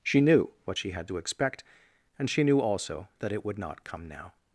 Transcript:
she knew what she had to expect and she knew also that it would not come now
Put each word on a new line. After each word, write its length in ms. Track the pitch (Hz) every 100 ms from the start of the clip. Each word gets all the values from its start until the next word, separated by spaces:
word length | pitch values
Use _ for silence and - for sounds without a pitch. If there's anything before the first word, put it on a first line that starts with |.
she 180 | - 139
knew 300 | 143 151 - _
what 140 | - 95
she 140 | 98
had 180 | 90 85
to 100 | 90
expect 460 | - - 135 - - - _ _ _ -
and 100 | 135
she 140 | -
knew 180 | 143 139
also 480 | 117 98 - 78 104 _
that 120 | 107
it 120 | 104
would 140 | 104 101
not 280 | 87 - -
come 240 | 80 82
now 240 | 73 87 _ _